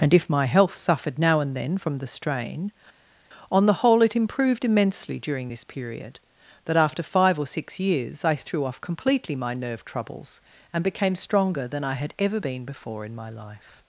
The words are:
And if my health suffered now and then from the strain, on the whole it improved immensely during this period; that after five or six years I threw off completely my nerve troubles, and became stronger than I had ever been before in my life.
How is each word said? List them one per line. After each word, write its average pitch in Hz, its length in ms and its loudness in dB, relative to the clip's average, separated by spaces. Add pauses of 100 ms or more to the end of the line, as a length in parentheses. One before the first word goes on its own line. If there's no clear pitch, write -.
And 147 140 6
if 165 120 4
my 143 200 0
health 180 280 4
suffered 147 440 0
now 160 220 4
and 139 140 -4
then 131 220 -4
from 151 220 -2
the 131 100 -6
strain, 143 640 -6 (800)
on 196 160 6
the 208 60 6 (100)
whole 233 200 6
it 226 120 4
improved 233 480 2
immensely 202 560 2
during 127 300 -4
this 117 160 -10
period; 120 560 -10 (460)
that 160 120 2
after 156 240 4
five 185 380 4
or 143 80 -2
six - 320 -8
years 151 440 -2
I 156 120 2
threw 143 280 -4
off 131 160 -6
completely 247 560 -2
my 123 200 -4
nerve 120 280 -6
troubles, - 560 -10 (320)
and 170 120 -2
became 190 320 0
stronger 180 520 0
than 143 160 -6
I 135 120 -2
had 143 240 -6
ever 202 200 0
been 131 280 -4
before 113 400 -8
in 113 100 -10
my 113 160 -10
life. 107 580 -16